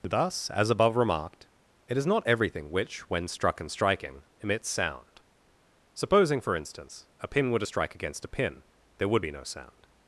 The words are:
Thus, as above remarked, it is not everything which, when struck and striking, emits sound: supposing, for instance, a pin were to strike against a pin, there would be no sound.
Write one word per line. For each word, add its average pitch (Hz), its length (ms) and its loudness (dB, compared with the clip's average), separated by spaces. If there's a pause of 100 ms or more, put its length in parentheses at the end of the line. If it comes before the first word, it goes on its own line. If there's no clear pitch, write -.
Thus, 123 460 -2
as 107 200 2
above 113 260 4
remarked, 90 520 0 (400)
it 123 100 -2
is 139 100 0
not 208 200 2
everything 95 440 0
which, - 400 -4
when 87 160 0
struck - 340 0
and 87 100 -8
striking, 82 520 -2 (180)
emits 104 280 -2
sound: 76 520 -4 (720)
supposing, 147 480 4
for 95 140 0
instance, - 520 -10 (140)
a 104 60 -6
pin 135 240 2
were 117 80 2
to 101 80 0
strike 85 300 -2
against - 300 -8
a - 40 -12
pin, 82 360 -4 (340)
there 98 100 2
would 107 140 4
be 80 120 -4
no 69 120 -12
sound. - 440 -14 (200)